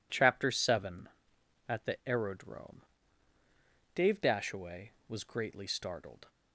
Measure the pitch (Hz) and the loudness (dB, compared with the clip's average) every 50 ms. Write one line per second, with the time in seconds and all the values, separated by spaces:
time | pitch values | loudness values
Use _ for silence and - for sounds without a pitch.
0 | _ _ - - 135 127 - - - 127 - - - - 120 107 98 95 87 92 | _ _ 2 6 6 6 6 4 0 0 0 2 2 4 2 2 2 -6 -10 -10
1 | - - - _ _ _ _ _ _ _ _ _ _ - 117 107 _ - - - | -14 -18 -20 _ _ _ _ _ _ _ _ _ _ -4 -4 -2 _ -4 -6 -4
2 | _ 135 123 120 110 98 95 - - 98 57 - - - - - - _ _ _ | _ 0 0 0 0 -2 -4 -8 -12 -12 -12 -12 -14 -16 -18 -20 -20 _ _ _
3 | _ _ _ _ _ _ _ _ _ _ _ _ _ _ _ _ _ _ _ - | _ _ _ _ _ _ _ _ _ _ _ _ _ _ _ _ _ _ _ 4
4 | 175 202 214 208 - 135 110 101 - - - 98 90 87 87 90 101 107 _ _ | 4 4 4 4 4 2 2 2 -2 -6 -8 -8 -8 -10 -10 -12 -14 -16 _ _
5 | _ - 113 104 - - - 120 110 101 - 98 98 95 - - - 95 87 80 | _ -8 -8 -8 -8 -6 -4 -4 -4 -4 -6 -10 -8 -6 -6 -6 -4 -6 -8 -8
6 | - 71 55 50 - - _ _ _ _ | -10 -14 -16 -18 -20 -20 _ _ _ _